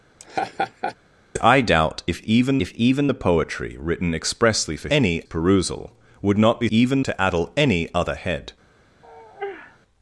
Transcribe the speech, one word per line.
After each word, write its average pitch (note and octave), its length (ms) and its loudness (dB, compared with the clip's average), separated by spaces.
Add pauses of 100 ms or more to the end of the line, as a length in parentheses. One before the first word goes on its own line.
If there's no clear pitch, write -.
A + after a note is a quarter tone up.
(1400)
I C3 180 4
doubt D#2+ 460 0
if E2+ 160 -6
even B2+ 360 2
if - 160 -6
even C3 340 2
the C#3 60 0
poetry D2 640 -2
written D#2+ 360 -2
expressly E2 640 -2
for - 120 -10
any A2 320 2
perusal F2 720 0 (260)
would G2+ 180 2
not A2 220 4
be A#2 80 0
even B2 380 2
to - 160 -4
addle F2 360 0
any A2+ 380 2
other D2+ 220 -2
head. D#2+ 340 -6 (1500)